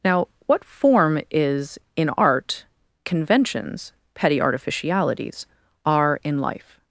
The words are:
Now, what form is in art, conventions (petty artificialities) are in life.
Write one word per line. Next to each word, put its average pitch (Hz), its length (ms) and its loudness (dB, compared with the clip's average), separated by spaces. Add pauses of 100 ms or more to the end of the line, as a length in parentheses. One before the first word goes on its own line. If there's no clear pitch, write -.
Now, 180 240 2 (200)
what 330 160 0
form 170 640 4
is 143 480 -2 (180)
in 160 140 0
art, - 560 0 (400)
conventions 185 880 -2 (200)
(petty 147 280 0
artificialities) 143 1040 -4 (400)
are 151 380 2
in 147 160 -2
life. - 380 -8 (140)